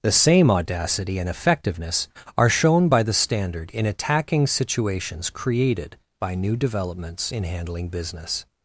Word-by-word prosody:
The 110 - +2
same 160 - +8
audacity 90 +1 -1
and 90 0 -4
effectiveness 90 - -1 0.3
are 120 0 +5
shown 170 +6 +5
by 115 - +5
the 110 0 -2
Standard 90 -6 0
in 110 0 -3
attacking 150 - 0
situations 100 - -2
created 125 -1 -2 0.2
by 90 - -4
new 100 +5 -2
developments 90 -7 -4
in 115 -6 -5
handling 85 0 -7
business. 85 -1 -6
100 Hz, 140 wpm, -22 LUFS, 85-125 Hz, 0.3 s, same